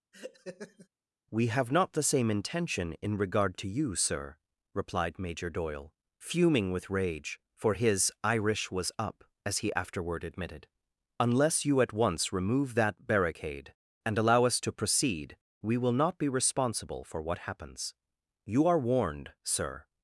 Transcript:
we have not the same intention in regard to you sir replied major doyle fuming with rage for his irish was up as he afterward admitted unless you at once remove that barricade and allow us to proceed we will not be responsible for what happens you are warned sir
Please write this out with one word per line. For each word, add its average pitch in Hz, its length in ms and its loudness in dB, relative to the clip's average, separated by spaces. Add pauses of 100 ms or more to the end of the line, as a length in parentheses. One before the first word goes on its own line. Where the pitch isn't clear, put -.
(1300)
we 117 160 2
have 117 240 0
not 180 220 2
the 151 100 0
same 120 280 2
intention 101 720 -2
in 104 140 -2
regard 98 420 0
to 104 100 -8
you 113 260 -2
sir 71 440 -2 (360)
replied 90 460 -2
major 87 300 -6
doyle 76 440 -6 (260)
fuming 151 520 4
with 90 180 -4
rage 92 500 -2 (140)
for 107 220 0
his 101 360 2 (120)
irish 107 480 0
was 92 260 -2
up - 260 -6 (220)
as 101 140 -2
he 104 140 -2
afterward 87 500 -4
admitted 85 440 -8 (520)
unless 123 460 4
you 139 160 4
at 110 120 2
once 104 380 0
remove 113 420 0
that 110 320 0
barricade 80 680 0 (300)
and 113 140 0
allow 117 260 6
us 123 180 2
to 104 100 -2
proceed 92 680 -2 (240)
we 113 160 0
will 123 140 2
not 147 260 2
be 147 120 0
responsible 117 720 -2
for - 180 -8
what 85 180 -2
happens - 540 -10 (520)
you 131 200 2
are 175 140 4
warned 107 540 0 (100)
sir 73 420 -4 (180)